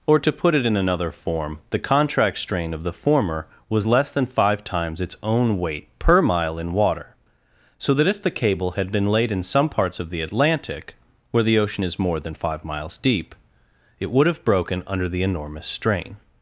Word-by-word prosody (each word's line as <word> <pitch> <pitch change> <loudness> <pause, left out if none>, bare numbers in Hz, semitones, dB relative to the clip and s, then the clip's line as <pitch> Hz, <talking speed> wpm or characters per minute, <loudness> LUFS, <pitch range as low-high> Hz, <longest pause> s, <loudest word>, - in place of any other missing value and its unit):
Or, 155 0 +7
to 155 +1 +2
put 170 +1 +2
it 135 -5 +3
in 115 -2 +3
another 90 -4 0
form, 75 -2 -5
the - - -1
contract 145 +2 +2
strain 85 -2 -2
of 80 0 -8
the 90 -1 -4
former 95 - +1 0.2
was 110 -1 +1
less 125 +5 +4
than 140 -2 0
five 105 -4 +1
times 85 -1 -4
its 90 - -5
own 110 -2 +1
weight 80 -7 -5
per - - +6
mile 80 -2 +1
in 85 +1 -5
water; 105 +3 0 0.6
so 140 - +2
that 150 +4 +3
if 205 0 0
the 185 -4 0
cable 95 -5 0
had 95 +1 -4
been 100 -1 +1
laid 110 +3 +2
in 95 -3 -2
some 140 +11 +3
parts 95 - -1
of 85 -2 -6
the 85 -2 -4
Atlantic, 140 - 0 0.4
where 115 -1 +3
the 110 0 +4
ocean 105 -1 0
is 90 +1 -3
more 85 -5 0
than 80 +1 -8
five 80 0 -5
miles 75 +1 -7
deep, 115 -11 0 0.7
it - - -5
would 140 +5 +5
have 170 -2 -2
broken 90 -1 +1
under 90 -2 -2
the 90 +1 -2
enormous 75 -5 -4
strain. - - -1
95 Hz, 205 wpm, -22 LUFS, 85-120 Hz, 0.7 s, Or